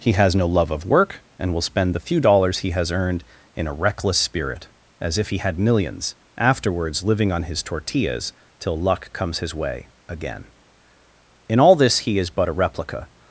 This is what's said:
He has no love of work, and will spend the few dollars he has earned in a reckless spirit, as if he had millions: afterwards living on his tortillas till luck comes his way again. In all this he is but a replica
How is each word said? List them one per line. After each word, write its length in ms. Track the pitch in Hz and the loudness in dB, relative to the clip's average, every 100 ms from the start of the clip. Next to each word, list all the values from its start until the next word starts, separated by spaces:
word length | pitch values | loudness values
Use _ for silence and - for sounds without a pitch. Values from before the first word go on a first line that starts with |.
He 120 | 120 | 2
has 220 | 98 98 | 4 4
no 120 | 92 87 | 4 2
love 240 | 87 80 | 2 2
of 120 | 78 | -2
work, 380 | 92 147 196 - _ - | 0 2 2 -4 _ -8
and 160 | 90 | -4
will 80 | 82 | -2
spend 320 | - 101 92 | -2 0 0
the 60 | 82 | -2
few 200 | - 170 | -2 2
dollars 400 | 113 101 92 92 | 6 6 4 0
he 120 | 95 | -2
has 200 | 87 85 | -2 -2
earned 320 | 87 90 87 - - _ | -2 -2 -2 -6 -20 _
in 120 | - 80 | -6 -6
a 60 | |
reckless 440 | 73 98 - 101 87 | 0 -2 0 -2 0
spirit, 500 | - 82 69 62 - _ _ _ | -2 -4 -4 -6 -14 _ _ _
as 200 | 85 85 | -4 -2
if 100 | 104 | -2
he 80 | 95 | -4
had 220 | 98 82 | -4 0
millions: 560 | 107 113 78 - - - _ - | 2 2 0 -6 -10 -12 _ 0
afterwards 640 | 120 131 107 87 80 78 | 0 2 -2 -2 -4 -2
living 280 | 92 104 104 | -2 2 2
on 120 | 85 | 0
his 180 | 82 78 | -4 -8
tortillas 720 | - 80 - 143 82 60 - _ _ _ | -6 -8 -4 -4 -2 -4 -8 _ _ _
till 160 | 95 | -4
luck 380 | 80 92 90 - | 0 0 0 -4
comes 240 | - 90 82 | -6 -4 -4
his 160 | 82 | -6
way 360 | 78 73 64 - _ - | -6 -6 -6 -12 _ -14
again. 360 | 82 76 52 55 _ _ _ _ _ _ _ _ _ - | -10 -10 -10 -16 _ _ _ _ _ _ _ _ _ -2
In 120 | 117 | 6
all 160 | 160 | 6
this 240 | 175 127 - | 8 6 4
he 180 | - 98 | 0 0
is 140 | 87 | 0
but 180 | - 85 | 0 -2
a 40 | |
replica 560 | 80 90 - 80 58 - _ _ | 0 -2 -2 -8 -10 -12 _ _